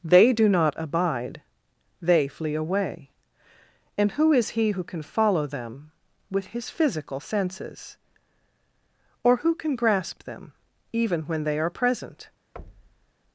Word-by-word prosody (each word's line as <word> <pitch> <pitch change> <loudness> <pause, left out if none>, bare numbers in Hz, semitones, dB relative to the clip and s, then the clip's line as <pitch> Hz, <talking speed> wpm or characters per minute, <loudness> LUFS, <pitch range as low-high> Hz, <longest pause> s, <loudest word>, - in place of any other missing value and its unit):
They 180 +9 +8
do 220 -2 +4
not 165 -6 +3
abide. 160 -5 -2 0.6
They 165 -4 +4
flee 155 +2 -5
away; 165 -2 -3 0.9
and 205 -1 +2
who 310 +1 +4
is 245 -6 +3
he 225 -2 +1
who 185 -3 -3
can 165 -2 -8
follow 190 -2 +1
them 140 +2 -9 0.4
with 195 0 -2
his 240 0 -6
physical 155 - -1
senses? 190 +1 -5 1.3
Or 245 0 +6
who 330 +4 +2
can 310 -4 -3
grasp 215 -6 0
them, - - -12 0.4
even 220 -9 0
when 155 0 -3
they 150 0 -1
are 165 +2 +1
present? 245 +6 -3
180 Hz, 130 wpm, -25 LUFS, 155-225 Hz, 1.3 s, They